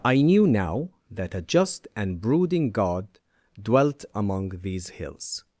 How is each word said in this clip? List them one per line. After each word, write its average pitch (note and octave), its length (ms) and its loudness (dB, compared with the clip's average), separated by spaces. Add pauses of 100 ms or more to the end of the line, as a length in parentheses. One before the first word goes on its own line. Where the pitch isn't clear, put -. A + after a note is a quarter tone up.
I C3 200 4
knew G3 240 6
now G#2+ 420 0 (220)
that G2 240 -6
a F#2 80 -6
just F3+ 520 0
and F#2+ 240 -4
brooding D#3+ 520 0
God F#2+ 480 -2 (420)
dwelt C3+ 420 2 (120)
among F#2+ 480 -4
these F#2 260 -8
hills. - 540 -12 (160)